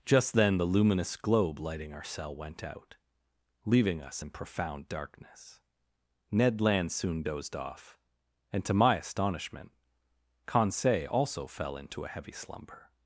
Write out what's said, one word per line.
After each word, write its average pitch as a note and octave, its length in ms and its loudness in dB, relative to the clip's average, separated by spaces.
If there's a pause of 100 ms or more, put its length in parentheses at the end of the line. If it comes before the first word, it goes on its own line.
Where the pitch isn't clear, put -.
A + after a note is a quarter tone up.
Just - 300 4
then G#2 240 6
the F2 80 2
luminous F#2+ 500 4
globe F#2+ 440 2
lighting D#2 340 -6
our D#2+ 100 -10
cell D2+ 320 -8
went D2+ 280 -10
out, - 340 -12 (680)
leaving G#2+ 360 4
us C2+ 220 -12
in D2 100 -10
profound D2+ 560 -8
darkness. - 760 -12 (680)
Ned A2+ 300 4
Land G2 320 4
soon D#2+ 300 -2
dozed D#2 360 -6
off, C#2 420 -10 (540)
and G2 120 -2
to G2+ 100 0
my A2+ 220 6
astonishment, - 760 -6 (720)
Conseil G#2 600 2
also A#2+ 400 -2
fell C#2 300 -8
into C#2+ 280 -10
a - 40 -10
heavy - 240 -12
slumber. - 580 -16 (160)